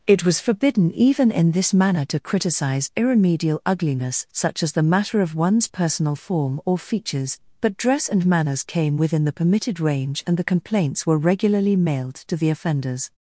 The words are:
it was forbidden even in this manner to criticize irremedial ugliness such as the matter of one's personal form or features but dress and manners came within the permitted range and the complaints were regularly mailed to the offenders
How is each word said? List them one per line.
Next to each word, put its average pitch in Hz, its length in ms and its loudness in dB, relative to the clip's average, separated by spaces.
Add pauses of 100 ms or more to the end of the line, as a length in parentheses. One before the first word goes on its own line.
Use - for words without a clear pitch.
it 190 180 4
was 175 160 2
forbidden 214 520 2
even 254 380 4
in 165 220 2
this 185 220 0
manner 185 320 2
to - 140 -4
criticize 143 760 -2
irremedial 180 680 2
ugliness 139 680 -2
such - 320 -4
as 156 80 -4
the 160 100 0
matter 196 380 2
of 160 160 -2
one's 190 320 0
personal 156 480 -2
form 147 480 -4
or 180 140 0
features 139 600 -6 (220)
but 220 160 -2
dress 262 320 -2
and 180 180 0
manners 156 380 2
came 151 320 0
within 156 300 0
the 147 80 0
permitted 185 440 0
range 143 480 -2
and 175 120 0
the 180 120 -4
complaints 180 560 -2
were 160 120 2
regularly 202 580 2
mailed 139 400 -2 (120)
to 170 100 -4
the 160 100 0
offenders 135 640 -4 (240)